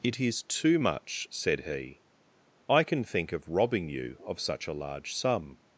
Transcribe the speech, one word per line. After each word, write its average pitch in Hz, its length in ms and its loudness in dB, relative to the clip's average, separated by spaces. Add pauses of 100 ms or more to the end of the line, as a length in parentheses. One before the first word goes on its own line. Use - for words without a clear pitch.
"It 120 160 0
is 123 240 0
too 165 360 2
much," - 540 0
said 76 300 0
he; 67 420 -8 (680)
"I 147 140 6
can 151 200 0
think 85 300 -2
of 80 160 -4
robbing 95 400 2
you 64 360 -6
of 90 140 -6
such - 280 -4
a 82 60 -4
large 71 420 -8
sum." 92 440 0 (180)